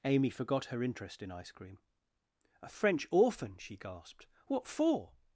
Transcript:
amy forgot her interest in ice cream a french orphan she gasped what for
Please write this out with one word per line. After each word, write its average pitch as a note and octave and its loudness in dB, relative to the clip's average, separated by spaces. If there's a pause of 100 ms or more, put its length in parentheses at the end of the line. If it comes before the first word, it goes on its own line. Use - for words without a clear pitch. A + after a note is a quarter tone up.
amy C3+ 4
forgot C3 -2
her A#2+ -4
interest A#2+ -6
in F#2+ -10
ice F2 -12
cream F#2+ -16 (840)
a - -16
french F#3+ 0
orphan E3+ 4
she - -14
gasped - -14 (200)
what C4+ -4
for D4 0 (220)